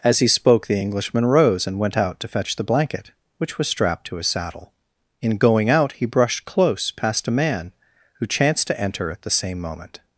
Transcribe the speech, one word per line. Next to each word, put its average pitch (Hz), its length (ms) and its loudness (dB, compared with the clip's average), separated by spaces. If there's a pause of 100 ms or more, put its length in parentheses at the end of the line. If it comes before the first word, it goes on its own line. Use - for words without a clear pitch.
As - 160 4
he 123 80 4
spoke 117 400 4
the 101 120 0
Englishman 101 480 -2
rose 123 400 4
and 95 120 -4
went 104 180 0
out 95 240 -2
to - 80 -8
fetch - 280 -4
the 110 80 -6
blanket 135 480 -2 (260)
which - 180 -6
was 151 120 -4
strapped - 380 -2
to 92 100 -10
his 85 120 -6
saddle. - 460 -8 (480)
In 113 160 0
going 110 320 4
out 143 220 2
he - 140 -4
brushed 120 380 2
close 160 460 0
past - 360 -4
a 120 40 -2
man 117 420 -2 (460)
who 113 80 -4
chanced 147 400 0
to - 140 -4
enter 95 300 -4
at - 120 -12
the - 80 -8
same 92 300 -4
moment. 82 400 -10 (160)